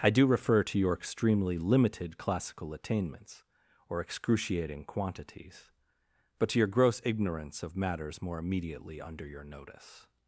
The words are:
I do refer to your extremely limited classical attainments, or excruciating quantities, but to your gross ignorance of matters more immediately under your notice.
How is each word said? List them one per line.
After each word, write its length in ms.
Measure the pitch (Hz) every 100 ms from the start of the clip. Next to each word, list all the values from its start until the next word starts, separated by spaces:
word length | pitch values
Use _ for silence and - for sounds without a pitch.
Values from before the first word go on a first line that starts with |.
I 60 | 107
do 160 | 107
refer 380 | 135 120 - 110
to 160 | 98 101
your 140 | 95
extremely 640 | 85 - - 113 104 92 87
limited 600 | 85 131 117 - 87 -
classical 560 | - 90 - - 80
attainments, 680 | 76 - 110 87 - - - _ _ _ _ _
or 100 | 87
excruciating 880 | - - - 113 - 87 78 73
quantities, 840 | - - 95 - - - 90 - _ _ _ _ _ _ _ _
but 120 | 113
to 100 | 120
your 80 | 104
gross 340 | 107 127 113
ignorance 600 | 123 110 98 80 73 -
of 120 | 76
matters 460 | 87 95 82 76 -
more 180 | 92 82
immediately 640 | 87 95 82 69 - 78
under 240 | 73 80
your 180 | 76 71
notice. 680 | 71 71 69 - - - _ _